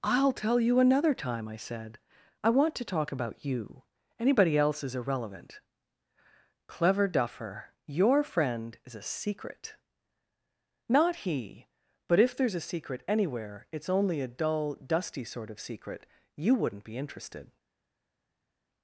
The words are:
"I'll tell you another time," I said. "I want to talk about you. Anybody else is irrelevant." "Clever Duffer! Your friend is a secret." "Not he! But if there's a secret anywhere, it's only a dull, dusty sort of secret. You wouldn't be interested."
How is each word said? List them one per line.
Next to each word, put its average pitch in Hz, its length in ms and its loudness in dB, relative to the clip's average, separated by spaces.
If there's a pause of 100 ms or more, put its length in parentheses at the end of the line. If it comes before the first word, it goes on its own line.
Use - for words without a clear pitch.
"I'll 269 280 2
tell 240 280 0
you 240 200 4
another 269 340 6
time," 117 340 -4
I 110 100 -8
said. 113 420 -10 (440)
"I 226 60 4
want 285 260 4
to 254 100 -6
talk 156 260 -2
about 123 340 -6
you. 123 380 -4 (340)
Anybody 220 400 4
else 147 260 2
is 127 120 -6
irrelevant." 117 640 -6 (1040)
"Clever 196 420 2
Duffer! 120 680 -4 (100)
Your 220 380 4
friend 120 600 -2
is 113 120 -16
a 104 80 -12
secret." - 720 -8 (1120)
"Not 320 380 2
he! 143 420 -4 (400)
But 170 120 6
if 247 160 4
there's 233 200 0
a 165 60 -2
secret - 480 -8
anywhere, 120 640 -2
it's 156 160 -6
only 185 320 2
a 127 60 -2
dull, 151 480 -2
dusty 143 500 -2
sort 110 240 -10
of 107 100 -12
secret. - 460 -10 (320)
You 202 180 4
wouldn't 113 300 -2
be 110 120 -8
interested." - 540 -10 (1300)